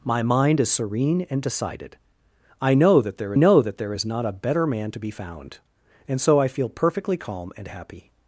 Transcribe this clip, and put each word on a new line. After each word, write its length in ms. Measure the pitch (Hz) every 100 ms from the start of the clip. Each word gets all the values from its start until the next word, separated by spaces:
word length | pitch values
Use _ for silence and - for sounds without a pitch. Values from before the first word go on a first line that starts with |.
My 200 | - 117
mind 360 | 117 127 139 156
is 120 | 113
serene 560 | - 110 110 139 180 180
and 120 | 135
decided. 560 | 135 - 98 - - - _ _ _ _ _ _
I 140 | 135
know 280 | 135 175 170
that 160 | 107 -
there 160 | 101
know 280 | 104 175 185
that 160 | 107 -
there 160 | 104
is 120 | 101
not 220 | 110 113 113
a 60 |
better 340 | 98 120 160 160
man 260 | 110 107
to 80 | 107
be 100 | 107
found, 500 | - 90 82 69 - _ _ _ _ -
and 140 | 131
so 200 | - 147
I 80 | 131
feel 200 | - 123
perfectly 480 | - 165 - - 180
calm 360 | - 92 90 -
and 120 | 98
happy. 420 | 95 - 87 _ _